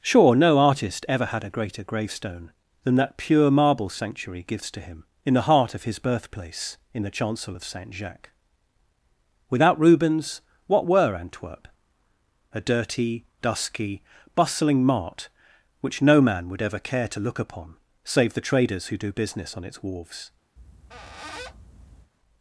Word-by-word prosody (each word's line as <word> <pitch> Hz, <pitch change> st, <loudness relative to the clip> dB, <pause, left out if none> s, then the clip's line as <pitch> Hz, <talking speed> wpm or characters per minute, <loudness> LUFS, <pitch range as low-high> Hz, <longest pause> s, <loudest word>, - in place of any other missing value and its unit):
Sure 120 Hz, -, +7 dB
no 160 Hz, +2 st, +6 dB
artist 140 Hz, 0 st, +2 dB
ever 130 Hz, -3 st, 0 dB
had 115 Hz, -2 st, -5 dB
a 100 Hz, -, -11 dB
greater 110 Hz, -1 st, -7 dB
gravestone 95 Hz, -6 st, -8 dB, 0.3 s
than 125 Hz, -, +2 dB
that 135 Hz, +2 st, +1 dB
pure 150 Hz, -3 st, +4 dB
marble 140 Hz, -7 st, +4 dB
sanctuary 90 Hz, 0 st, -9 dB
gives -, -, -7 dB
to -, -, -12 dB
him 85 Hz, -3 st, -17 dB, 0.2 s
in 135 Hz, -3 st, +3 dB
the 125 Hz, -, +3 dB
heart 145 Hz, -6 st, +4 dB
of -, -, -11 dB
his 115 Hz, -2 st, -6 dB
birthplace 120 Hz, -9 st, -6 dB
in 105 Hz, -, -6 dB
the 100 Hz, -, -7 dB
chancel 110 Hz, -2 st, -5 dB
of 90 Hz, -1 st, -14 dB
Saint -, -, -11 dB
Jacques. -, -, -12 dB, 1.2 s
Without 155 Hz, +6 st, +5 dB
Rubens, 160 Hz, -2 st, +4 dB, 0.3 s
what 205 Hz, -1 st, +3 dB
were 180 Hz, -, +4 dB
Antwerp? 85 Hz, +1 st, -14 dB, 0.9 s
A -, -, -7 dB
dirty, 120 Hz, -1 st, -2 dB, 0.2 s
dusky, 100 Hz, -2 st, -4 dB, 0.4 s
bustling 150 Hz, -5 st, +2 dB
mart, 125 Hz, -9 st, -1 dB, 0.5 s
which -, -, -5 dB
no 145 Hz, +1 st, +8 dB
man 95 Hz, -9 st, +1 dB
would 95 Hz, +4 st, -7 dB
ever 105 Hz, 0 st, -4 dB
care 125 Hz, 0 st, -4 dB
to 105 Hz, -, -8 dB
look 120 Hz, +3 st, -5 dB
upon 85 Hz, -8 st, -11 dB, 0.3 s
save -, -, +2 dB
the -, -, -4 dB
traders 120 Hz, -10 st, 0 dB
who 105 Hz, -, -6 dB
do 100 Hz, 0 st, -7 dB
business 105 Hz, -2 st, -6 dB
on -, -, -12 dB
its -, -, -15 dB
wharves. 90 Hz, -3 st, -11 dB
115 Hz, 150 wpm, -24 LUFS, 100-140 Hz, 1.2 s, no